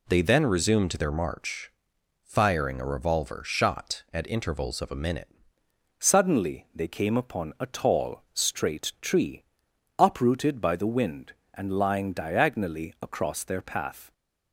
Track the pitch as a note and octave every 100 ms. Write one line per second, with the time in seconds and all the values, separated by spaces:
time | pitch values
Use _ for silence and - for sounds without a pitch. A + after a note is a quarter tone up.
0 | - F2+ F2 C3 D3 F2+ F#2 G#2+ F#2 -
1 | D2+ D#2 E2+ - - - - _ _ _
2 | _ _ _ - G#2 E2+ C#2 C2 C2 C#2
3 | E2 E2 D2 - - - A2 - - -
4 | _ E2 D#2+ A2+ F2+ D2 C2 - C#2+ C2+
5 | D#2+ D#2 - _ _ _ _ _ _ _
6 | - G3 F#3 C#3 E2 C2 _ - E2 -
7 | G#2 A#2 B2 F2+ D#2+ - - - B2 E2
8 | B1 - _ - - - F2+ D#2 - _
9 | - F#3 E2 C2 _ _ _ _ _ -
10 | F#3+ - A#2+ B2+ D3 C3 F2 F2 G#2 A#2+
11 | G#2 C#2+ B1+ - _ - G2 F#2+ G2 G2
12 | G2 F2+ D#2+ F#2+ D3+ A#2 F#2 D#2+ E2 -
13 | - - D#2 D2+ - F#2 - G2+ C#2 -
14 | - _ _ _ _